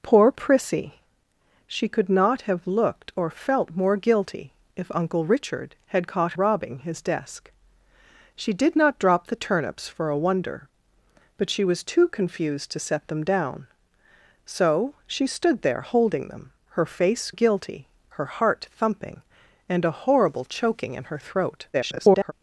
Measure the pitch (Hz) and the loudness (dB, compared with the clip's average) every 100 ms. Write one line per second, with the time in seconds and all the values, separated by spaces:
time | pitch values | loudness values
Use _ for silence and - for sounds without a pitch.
0 | - 214 220 - - 269 - 156 151 _ | 6 6 6 4 4 4 4 -6 -6 _
1 | _ _ _ _ _ _ _ - 220 - | _ _ _ _ _ _ _ -6 -2 -2
2 | 196 190 196 254 - 180 - 196 190 - | 2 4 4 0 -2 -4 -2 0 0 -2
3 | - - 165 - - 262 180 165 190 202 | -10 -6 -6 -6 -2 0 -2 -2 0 2
4 | 226 220 190 - 135 _ _ - 175 170 | 2 2 0 -10 -16 _ _ -12 -6 -4
5 | 165 170 160 262 - 131 - - _ 185 | -2 -2 2 0 0 -8 -10 -18 _ -4
6 | 175 196 170 170 202 208 - 123 165 160 | -2 -2 -2 0 0 0 -4 -10 -10 -6
7 | - 143 139 - - _ _ _ _ _ | -4 -4 -6 -20 -20 _ _ _ _ _
8 | _ _ _ - - 185 294 302 302 - | _ _ _ -8 -6 0 2 4 2 4
9 | 190 175 - 233 - 180 123 - - - | 2 2 0 -10 -2 -2 -2 -8 -16 -6
10 | 160 147 175 190 170 - - _ _ _ | -2 0 0 0 -2 -10 -16 _ _ _
11 | _ _ _ _ 196 - 190 175 - - | _ _ _ _ -4 0 -2 -2 0 2
12 | 349 - 175 - 156 147 - 151 - 151 | 2 2 -4 -2 -4 -4 -8 -10 -4 -6
13 | - 156 160 190 139 - 131 _ _ _ | -4 -4 0 0 -2 -6 -16 _ _ _
14 | _ _ _ _ - - 170 156 262 - | _ _ _ _ -16 0 2 2 0 -8
15 | _ - 269 - 349 254 139 120 123 240 | _ -4 -2 0 0 2 0 -2 0 2
16 | 226 143 - - 135 _ _ - 160 - | 2 0 -6 -14 -18 _ _ -4 -4 2
17 | 180 233 - - 226 202 - - - _ | 0 0 -6 0 2 2 -4 -14 -18 _
18 | _ - 139 - 226 - - _ 220 202 | _ -8 -8 0 0 0 -8 _ -2 -2
19 | - - _ _ _ _ - 180 170 - | -10 -14 _ _ _ _ -2 0 0 -2
20 | - 269 180 123 127 - 233 220 117 127 | 2 4 4 0 -8 -2 -2 -2 -6 -8
21 | 127 147 - 190 165 - - 135 120 - | -10 -12 -6 -2 -2 -6 -4 -4 -4 2
22 | 208 190 - - | 4 4 2 -8